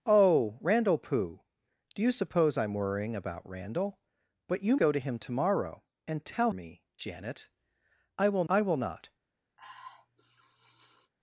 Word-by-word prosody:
"Oh, 190 - +6
Randall 200 -1 +4
pooh! 85 - -3 0.5
Do - - -7
you 245 +3 +4
suppose 165 - +3
I'm 105 -4 -1
worrying 100 +2 -3
about 90 -3 -8
Randall? 110 - -5 0.5
But 185 +3 -2
you 235 +6 +4
go 155 - +4
to 145 - -1
him 130 -3 -5
tomorrow 140 - -1 0.2
and 155 -1 -6
tell 235 0 +1
me, 85 -1 -14
Janet." - - -9 0.7
"I 200 +1 +4
will 185 -4 0
I 195 +4 +4
will 175 -7 +1
not." - - -6
160 Hz, 135 wpm, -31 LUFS, -, 0.7 s, Oh